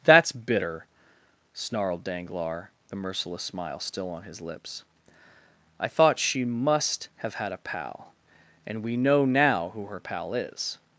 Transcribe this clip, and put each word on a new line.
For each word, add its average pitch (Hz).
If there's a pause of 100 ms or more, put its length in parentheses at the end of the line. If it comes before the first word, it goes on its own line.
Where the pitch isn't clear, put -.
"That's 165
bitter!" 98 (640)
snarled 95
Danglar, 87 (180)
the -
merciless 92
smile 82
still 92
on 85
his 85
lips. - (1000)
"I -
thought 156
she -
must 131
have -
had 104
a 92
pal, - (500)
and 107
we 117
know 139
now 127
who 104
her 98
pal 87
is. - (200)